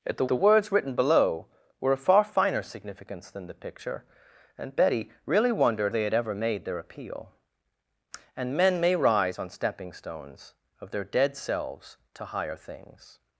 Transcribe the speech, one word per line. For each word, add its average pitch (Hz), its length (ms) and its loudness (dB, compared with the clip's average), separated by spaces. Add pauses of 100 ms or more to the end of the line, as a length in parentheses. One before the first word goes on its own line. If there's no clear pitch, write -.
Yet - 120 -6
the 131 100 0
the 127 100 2
words 208 360 4
written 139 240 0
below 123 500 4 (340)
were 131 120 2
of 131 80 0
far 196 240 6
finer 185 380 0
significance 95 680 -12
than 95 160 -10
the 87 80 -12
picture - 500 -8 (560)
and 135 160 -8
Betty 165 340 2 (140)
really 220 280 2
wondered 113 420 2
they 110 160 0
had 104 80 0
ever 110 220 0
made 104 320 -2
their 90 120 -4
appeal. - 540 -12 (1040)
"And 131 200 -4
men 180 260 2
may 180 120 2
rise 110 440 2
on 92 120 -8
stepping 98 440 -6
stones 71 600 -14 (280)
of 95 80 -14
their 101 160 -4
dead 143 320 0
selves 78 580 -6 (180)
to 107 120 -12
higher 85 300 -6
things." - 640 -18 (200)